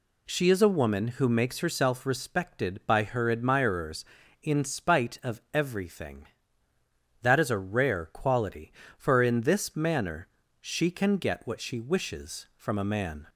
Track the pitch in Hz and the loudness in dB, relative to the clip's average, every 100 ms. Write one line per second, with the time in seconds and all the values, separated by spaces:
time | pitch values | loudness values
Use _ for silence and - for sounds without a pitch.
0 | _ _ - - 180 185 214 175 117 101 | _ _ -10 2 4 6 6 6 2 2
1 | 113 - 127 117 123 - 170 - 135 127 | -2 0 2 2 0 -2 -6 0 0 0
2 | 135 127 - 180 170 - 98 98 - 107 | -4 -4 -4 -6 -6 -6 -6 -4 2 2
3 | 107 123 117 117 123 135 123 90 78 78 | 2 -2 0 0 2 2 2 0 -4 -10
4 | - - - _ 156 147 139 - - 170 | -16 -20 -20 _ -2 0 -2 -4 2 2
5 | 120 - 127 113 _ 151 139 107 87 - | 2 -6 -8 -8 _ -4 -2 -6 -8 -10
6 | 76 69 73 _ _ _ _ _ _ _ | -14 -14 -20 _ _ _ _ _ _ _
7 | _ _ 123 139 139 107 95 113 135 92 | _ _ 4 4 4 -2 -2 0 0 0
8 | 80 - 135 123 98 - 76 - - - | -4 -4 0 0 0 -6 -18 -20 -20 -6
9 | - 127 123 120 117 202 - 156 160 156 | 2 4 4 4 2 0 -2 -4 -2 0
10 | 90 78 - _ _ _ - - 170 175 | -2 -8 -14 _ _ _ -10 -2 -2 0
11 | 202 196 113 87 - - - 120 120 185 | 0 0 -2 -4 -6 -8 -6 -8 -4 -4
12 | - 73 73 - - _ - 104 98 104 | -4 -10 -12 -14 -16 _ -4 -2 0 -2
13 | 92 76 76 | -4 -8 -14